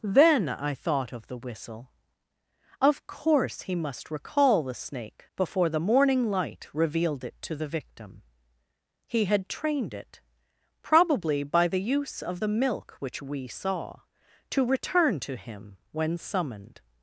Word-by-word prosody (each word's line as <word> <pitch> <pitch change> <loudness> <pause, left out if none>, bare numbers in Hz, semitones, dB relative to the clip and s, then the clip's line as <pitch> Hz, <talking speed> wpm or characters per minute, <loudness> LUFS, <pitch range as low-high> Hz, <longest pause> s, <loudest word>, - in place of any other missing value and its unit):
Then 260 - +7
I 145 +3 -2
thought 135 -3 -2
of 120 -2 -10
the 125 - -8
whistle. 120 0 -11 0.9
Of 280 +2 +4
course 300 -3 +1
he 185 - -4
must 150 -7 -5
recall 210 - +3
the 130 -2 -5
snake 120 -3 -9
before 180 -1 +1
the 155 -1 -1
morning 250 - +4
light 185 -5 -3
revealed 160 -2 0
it 125 - -9
to 160 - -4
the 155 +1 -4
victim. 130 -9 -9 0.8
He 230 -2 +1
had 200 -1 +1
trained 300 -3 -2
it, - - -12 0.6
probably 275 - +4
by 170 +5 +3
the 185 +2 -1
use 275 +7 -2
of 180 0 -5
the 215 - -1
milk 225 +2 -1
which 135 0 -6
we 140 -2 -6
saw, 190 +10 -5 0.5
to 270 -2 +3
return 265 - +2
to 135 +3 -5
him 105 -5 -12
when 160 +2 -1
summoned. 150 - -5
170 Hz, 150 wpm, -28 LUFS, -, 0.9 s, Then